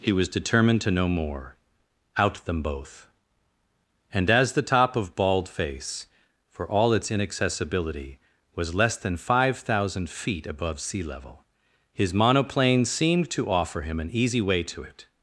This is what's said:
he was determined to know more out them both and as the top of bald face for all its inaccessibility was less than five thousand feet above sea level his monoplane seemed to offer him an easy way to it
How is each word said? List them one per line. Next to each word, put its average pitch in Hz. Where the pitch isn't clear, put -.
he 113
was 92
determined 113
to -
know 90
more 76
out 101
them 82
both 71
and 95
as 123
the 147
top 127
of 98
bald 95
face -
for -
all 107
its 104
inaccessibility 82
was 82
less 110
than 90
five 123
thousand 101
feet 87
above 78
sea -
level 67
his 92
monoplane 127
seemed 165
to 117
offer 87
him 76
an 80
easy 120
way 92
to -
it -